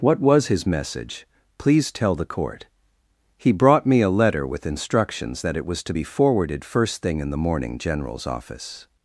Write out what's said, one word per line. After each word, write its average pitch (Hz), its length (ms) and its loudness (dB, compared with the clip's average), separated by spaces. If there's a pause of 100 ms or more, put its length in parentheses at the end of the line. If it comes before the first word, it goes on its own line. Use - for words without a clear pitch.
"What 143 180 2
was 139 280 4
his 95 180 0
message? 69 600 -4 (320)
Please 147 320 2
tell 98 240 0
the 78 100 -4
court." - 400 -8 (720)
"He - 140 2
brought 135 340 6
me 127 160 4
a 98 80 2
letter 95 380 2
with 71 180 -8
instructions 76 760 -2
that 80 160 -4
it 78 100 -6
was 87 160 -6
to - 100 -8
be 78 140 -2
forwarded 90 640 0
first - 340 -2
thing 78 200 -2
in 71 100 -6
the 73 120 -4
morning 67 360 -2
General's 69 480 -6
office." - 600 -12 (180)